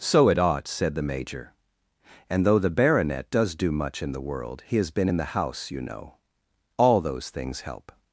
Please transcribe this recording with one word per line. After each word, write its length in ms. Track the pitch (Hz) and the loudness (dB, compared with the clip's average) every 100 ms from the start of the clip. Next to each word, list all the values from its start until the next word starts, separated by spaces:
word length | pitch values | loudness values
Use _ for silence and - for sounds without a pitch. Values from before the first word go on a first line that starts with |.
So 260 | - 170 127 | 4 6 6
it 100 | 87 | 6
ought," 280 | 87 69 - | 2 0 -6
said 280 | - 85 | -4 -2
the 80 | 76 | -2
Major." 500 | 73 67 65 67 60 _ _ _ _ _ _ - _ | -4 -6 -8 -10 -14 _ _ _ _ _ _ -20 _
And 160 | 92 | 0
though 140 | 87 104 | 4 4
the 140 | 92 | 2
Baronet 580 | 80 139 147 78 67 - | 2 4 4 2 -2 -2
does 240 | 117 104 | 0 0
do 180 | 82 90 | 0 -2
much 300 | 76 71 - | 0 -4 -6
in 120 | 73 | -8
the 60 | 67 | -8
world, 440 | 67 67 60 65 | -6 -8 -8 -12
he 120 | - 113 | -4 -2
has 120 | 85 | 0
been 180 | 101 | 0
in 120 | 95 87 | 0 0
the 180 | 76 | -2
House, 360 | 101 73 - - | -4 -4 -6 -10
you 100 | 67 | -8
know. 340 | 62 53 - _ _ _ _ _ _ - | -8 -12 -16 _ _ _ _ _ _ 2
All 240 | 123 110 | 4 4
those 300 | 78 64 - | 2 -6 -8
things 300 | - 65 65 | -8 -6 -8
help." 300 | - 55 - _ _ | -10 -12 -16 _ _